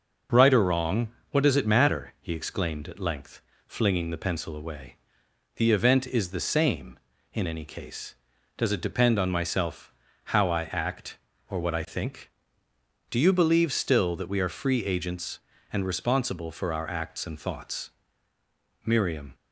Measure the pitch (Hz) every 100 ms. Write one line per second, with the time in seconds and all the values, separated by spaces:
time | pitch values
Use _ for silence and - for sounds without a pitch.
0 | _ _ _ 117 139 127 92 85 82 101
1 | 113 - _ 143 139 135 107 107 143 76
2 | 64 _ - 82 - - 87 76 76 -
3 | 87 73 69 - _ _ _ - 107 90
4 | 82 80 95 82 - 76 78 76 67 -
5 | _ _ _ _ _ - 117 104 117 131
6 | - 123 90 90 - 151 160 82 - -
7 | _ _ _ 117 90 80 78 - 73 -
8 | - _ _ _ _ - 107 101 98 104
9 | 120 107 92 87 85 98 85 - - _
10 | _ _ - 107 95 85 82 85 85 -
11 | - - _ _ _ 92 85 82 82 92
12 | 110 - - _ _ _ _ _ _ _
13 | _ 120 165 180 160 165 165 - - 123
14 | 90 85 90 98 92 - 135 127 98 90
15 | 85 90 - - _ _ _ 101 95 90
16 | - 131 123 85 82 - 90 80 80 85
17 | 82 - 85 78 92 76 - - - _
18 | _ _ _ _ _ _ _ _ 110 113
19 | 92 78 71 - _